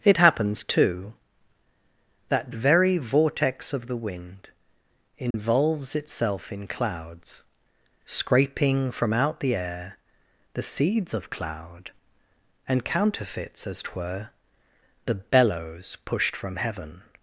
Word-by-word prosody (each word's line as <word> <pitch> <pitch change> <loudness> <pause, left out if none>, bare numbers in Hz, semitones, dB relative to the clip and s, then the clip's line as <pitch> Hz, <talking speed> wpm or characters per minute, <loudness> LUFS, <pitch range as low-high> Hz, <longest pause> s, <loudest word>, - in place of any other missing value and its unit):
It 200 -4 +7
happens 115 -12 +5
too 95 +4 +2 1.2
That - - 0
very 160 +10 +4
vortex 140 -1 +1
of 135 -4 -4
the 125 0 -4
wind 95 -4 -9 0.7
involves 130 +5 0
Itself 120 -10 -2
in 100 0 -8
clouds, 85 -3 -6 0.6
scraping 135 0 +2
from 120 -2 -1
out 140 +7 +1
the 130 -3 +1
air 90 +1 -6 0.6
The - - -2
seeds 185 - +2
of 105 -6 -5
cloud, 85 +3 -9 0.8
and 130 -1 +1
counterfeits, 205 - -2
as - - -3
'twere, 95 +3 -6 0.8
The - - +1
"bellows" 95 -6 +2
pushed - - 0
from 95 -2 -7
heaven. 90 -5 -5
115 Hz, 110 wpm, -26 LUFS, 90-140 Hz, 1.2 s, It